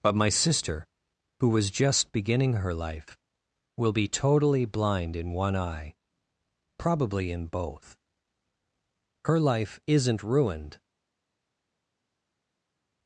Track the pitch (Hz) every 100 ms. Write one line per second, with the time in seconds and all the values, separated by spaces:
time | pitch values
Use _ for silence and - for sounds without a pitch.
0 | 107 104 107 - 165 156 - 78 - _
1 | _ _ _ _ 123 110 101 - 139 -
2 | - 113 101 123 131 110 90 82 82 80
3 | - - _ _ _ _ _ - 117 107
4 | 101 - 139 147 147 139 117 104 107 95
5 | 85 82 85 87 98 95 87 80 76 -
6 | _ _ _ _ _ _ _ - 170 165
7 | 117 98 90 87 82 90 85 80 - -
8 | _ _ _ _ _ _ _ _ _ _
9 | _ _ - 160 147 113 107 - - 151
10 | 123 110 98 135 120 76 76 - _ _
11 | _ _ _ _ _ _ _ _ _ _
12 | _ _ _ _ _ _ _ _ _ _